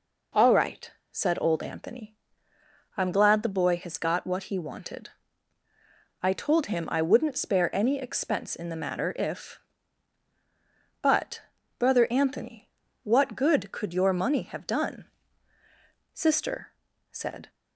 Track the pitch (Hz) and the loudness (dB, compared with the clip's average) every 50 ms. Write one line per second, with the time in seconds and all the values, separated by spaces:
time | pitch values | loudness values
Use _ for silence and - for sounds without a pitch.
0 | _ _ _ _ _ _ - - 226 254 220 165 - 71 - - - - - _ | _ _ _ _ _ _ 4 6 6 8 8 6 4 2 -4 -14 -18 -20 -20 _
1 | _ _ - - - 180 170 - - 170 160 156 147 139 - 165 - - - - | _ _ -10 -4 -2 0 0 2 2 0 0 0 -2 -8 -10 -10 -10 -12 -10 -12
2 | 220 - _ _ _ _ _ _ _ _ _ _ _ _ _ _ _ _ _ - | -14 -14 _ _ _ _ _ _ _ _ _ _ _ _ _ _ _ _ _ -2
3 | 185 185 170 196 208 208 214 214 208 208 190 196 180 180 175 170 - 175 - - | -2 0 4 6 6 6 6 4 2 -2 0 2 2 2 2 0 -4 -10 -10 -4
4 | - 165 165 180 - 190 180 190 - - 202 185 160 143 101 101 175 - - - | -2 0 0 0 0 -2 -4 -4 -4 -4 -4 -4 -4 -6 -8 -10 -10 -10 -12 -12
5 | - - _ _ _ _ _ _ _ _ _ _ _ _ _ _ _ _ _ _ | -14 -18 _ _ _ _ _ _ _ _ _ _ _ _ _ _ _ _ _ _
6 | _ _ _ _ - 190 190 - - - 311 330 277 - 202 170 165 - - 160 | _ _ _ _ -2 -2 -2 0 0 2 2 2 2 0 -4 -4 -4 -2 -2 -2
7 | 160 160 196 254 302 302 - - - - 208 185 175 - - 196 214 254 285 - | 4 4 4 4 4 2 -2 -4 -4 0 2 2 2 2 0 0 0 0 0 -2
8 | - - - - - - 214 - - - - - 170 170 165 165 156 135 - - | -6 -6 -8 -8 -4 -2 -4 -4 -4 -8 -10 -8 -8 -8 -6 -6 -6 -6 -4 -4
9 | 143 180 - - - 156 180 - - - - - _ _ _ _ _ _ _ _ | -4 -4 -2 -2 -4 -4 -4 -6 -12 -18 -20 -20 _ _ _ _ _ _ _ _
10 | _ _ _ _ _ _ _ _ _ _ _ _ _ _ _ _ _ _ _ _ | _ _ _ _ _ _ _ _ _ _ _ _ _ _ _ _ _ _ _ _
11 | - 277 240 - - _ - - - _ _ _ _ _ _ _ 247 254 262 247 | 2 4 4 4 0 _ -14 -16 -16 _ _ _ _ _ _ _ 0 4 4 4
12 | 233 - 233 262 285 262 269 160 - - - - _ _ _ _ _ _ _ _ | 4 4 2 0 0 0 -2 -6 -10 -10 -14 -20 _ _ _ _ _ _ _ _
13 | _ 214 220 262 277 - 208 - 254 311 339 226 - - - - 220 175 170 180 | _ 2 2 2 2 2 -2 0 2 2 2 2 0 -4 -6 -6 -6 -4 0 0
14 | 185 190 185 180 180 247 302 226 - - - 160 170 - 214 285 294 - - - | 2 2 2 2 0 0 0 -2 -2 -6 -10 -10 -6 -4 -2 -2 -2 -4 -6 -12
15 | 165 _ _ _ _ _ _ _ _ _ _ _ _ _ _ _ _ _ _ _ | -18 _ _ _ _ _ _ _ _ _ _ _ _ _ _ _ _ _ _ _
16 | _ _ _ - - 320 302 - - - - - 170 - _ _ _ _ _ _ | _ _ _ 0 0 2 2 2 -2 -4 -6 -6 -10 -16 _ _ _ _ _ _
17 | _ _ - - - - - - - - _ _ _ _ _ | _ _ -14 -8 -8 -8 -8 -10 -16 -18 _ _ _ _ _